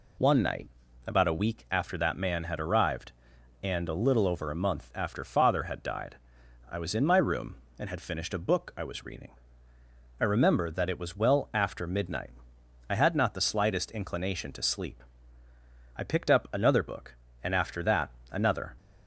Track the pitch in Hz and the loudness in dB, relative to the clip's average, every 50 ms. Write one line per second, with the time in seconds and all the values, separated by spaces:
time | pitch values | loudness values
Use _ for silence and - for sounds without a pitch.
0 | _ - - - 117 139 151 127 95 64 50 50 - - - - - - - - | _ -20 -4 2 4 4 6 6 4 2 -2 -4 -8 -12 -20 -20 -20 -20 -20 -12
1 | - - 101 98 90 87 82 80 101 113 113 - - - 92 92 87 - - 82 | -10 0 4 4 4 4 2 2 0 0 0 -4 -6 -2 -2 -2 -2 -2 -4 -2
2 | 82 80 - - 95 92 87 85 82 87 82 78 78 85 101 110 98 78 67 60 | -2 -2 0 0 -2 -2 -2 -2 -2 -4 -4 -4 -2 2 2 4 4 2 0 -4
3 | - - - - - - - - - - - _ - 98 92 87 87 85 80 85 | -8 -16 -20 -20 -20 -20 -20 -20 -20 -20 -16 _ -4 -2 -2 -2 -2 -2 -2 0
4 | 113 135 131 117 101 90 90 82 78 76 76 85 95 98 82 71 - - - 95 | 2 2 4 4 2 2 0 -2 -4 -6 -4 -2 0 -2 -2 -2 -8 -10 -6 -6
5 | 90 78 - - 71 - - 143 156 123 98 82 78 85 73 - - 64 53 50 | -6 -6 -6 -8 -10 -2 2 4 4 4 4 2 -2 -4 -6 -6 -6 -6 -6 -6
6 | 50 50 - - - - - - - - - - - - - 85 85 80 - 110 | -8 -10 -14 -20 -20 -20 -20 -20 -20 -20 -20 -20 -16 -10 -8 -6 -4 -2 0 0
7 | 135 165 180 190 151 95 78 60 57 57 60 - - - - - - 98 92 85 | 2 4 4 4 4 2 0 -2 -4 -8 -12 -16 -20 -20 -10 -10 -8 -6 -6 -8
8 | - - 82 80 82 - - 87 87 117 175 170 - - - - 82 67 - - | -6 -6 -6 -6 -4 -4 -6 -4 0 0 0 0 -2 -10 -10 -10 -8 -8 -8 -12
9 | - - 55 - - - - - - - - - - - - - - - - - | -12 -12 -14 -14 -16 -18 -20 -20 -20 -20 -20 -20 -20 -20 -20 -20 -20 -20 -20 -20
10 | - - - - 123 104 101 113 147 190 170 104 85 82 80 92 90 87 87 - | -20 -20 -4 0 2 2 4 4 4 4 4 2 0 -2 -2 -2 0 0 -2 -4
11 | 90 82 - 95 107 123 139 143 - - - 107 101 - - - 90 85 92 101 | -6 -8 -2 2 4 4 4 4 2 -2 0 0 0 0 -2 -6 -4 -2 -2 -2
12 | 98 95 82 62 50 50 - - - - - - - - - - - - 101 101 | -2 -2 -4 -6 -6 -8 -16 -20 -20 -20 -20 -20 -20 -20 -20 -20 -6 -4 2 2
13 | 139 170 170 151 127 107 - 92 - - - 104 104 110 95 90 - - - 110 | 2 2 4 2 0 0 0 -2 -4 -2 0 2 2 2 2 0 -4 -4 -6 -8
14 | 95 - - 87 92 98 92 - - 73 67 - - - - 101 92 67 55 - | -6 -4 -4 -4 -2 -2 -4 -4 -6 -8 -8 -4 -4 -4 -2 -4 -6 -8 -8 -12
15 | - - _ - - - - - - - - - - - - - - - - - | -20 -20 _ -20 -20 -20 -20 -20 -20 -20 -20 -20 -20 -20 -20 -20 -20 -16 -10 -8
16 | 107 - - 165 - - 139 127 - - - 101 104 131 143 110 - - 55 - | -4 -2 -2 0 4 4 4 4 4 -2 -4 2 2 4 4 4 0 0 -8 -10
17 | - - - - - - - - - 92 95 92 85 - - 87 85 107 107 82 | -12 -16 -20 -20 -20 -20 -20 -8 -4 0 0 0 0 -2 -4 -2 0 2 2 2
18 | 76 - - - - - - 98 107 107 87 71 - - - - - - - - | 0 -4 -8 -20 -18 -8 -4 0 2 2 2 0 -4 -10 -12 -18 -20 -20 -20 -20
19 | - | -20